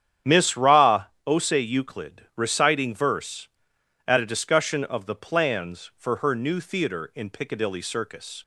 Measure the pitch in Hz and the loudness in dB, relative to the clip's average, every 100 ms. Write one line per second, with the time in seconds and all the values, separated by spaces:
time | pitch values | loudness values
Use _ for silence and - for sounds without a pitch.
0 | _ _ 131 175 170 123 135 147 135 104 | _ _ 4 6 6 2 6 8 8 4
1 | - _ - 160 - 151 113 131 131 101 | -2 _ -2 -2 0 -2 0 -4 -4 -10
2 | 76 85 _ - 117 - 151 147 127 104 | -12 -16 _ -6 -4 2 2 2 -4 -2
3 | 143 92 - - - _ _ _ _ _ | -2 -2 -6 -16 -18 _ _ _ _ _
4 | - 127 110 113 - 160 - 151 139 120 | 0 0 0 -6 2 0 2 -4 -4 -8
5 | 98 104 - 165 151 107 87 87 - _ | -8 -10 -2 0 0 -2 -6 -12 -18 _
6 | 123 117 147 120 135 180 - 190 156 87 | -6 -2 -2 -2 -4 -6 -6 -4 -4 -6
7 | 80 - 107 - 143 107 107 92 - 117 | -10 -10 -12 -10 -10 -4 -4 -4 -6 -6
8 | 107 82 - - | -8 -12 -16 -18